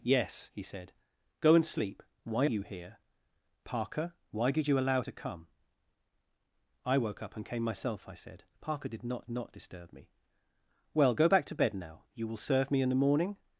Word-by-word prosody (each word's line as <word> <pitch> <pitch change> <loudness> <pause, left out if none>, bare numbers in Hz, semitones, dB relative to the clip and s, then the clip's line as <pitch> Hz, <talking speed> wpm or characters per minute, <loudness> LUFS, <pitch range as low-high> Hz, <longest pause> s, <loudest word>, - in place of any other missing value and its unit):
"Yes," 125 -3 +1
he - - -9
said; 90 -2 -10 0.5
"go 155 0 +9
and 165 0 +8
sleep; 105 -10 -3 0.2
why 115 +5 +2
you 115 -8 +2
here? 90 -3 -11 0.6
Parker, 165 +3 -4 0.2
why 115 +4 +1
did 150 +1 0
you 140 -2 +5
allow 130 0 +2
to - - -8
come?" 85 -2 -9 1.4
"I 130 +2 +4
woke 110 -5 -4
up - - -10
and 110 - -6
came 115 +1 -4
myself," 115 -1 -3
I - - -11
said. - - -15 0.2
"Parker 155 -2 -4
did 115 0 -10
not 120 0 -5
not 120 0 -5
disturb 85 -2 -14
me." - - -19 0.9
"Well, 140 -5 +6
go 155 +8 +5
back 185 -3 +6
to - - -8
bed - - +2
now. 80 -4 -10
You 115 -2 -4
will 115 - -5
serve 135 +3 +1
me 135 -1 +3
in 130 - +2
the 130 - +1
morning?" 145 +9 +3
125 Hz, 190 wpm, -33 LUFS, 110-140 Hz, 1.4 s, go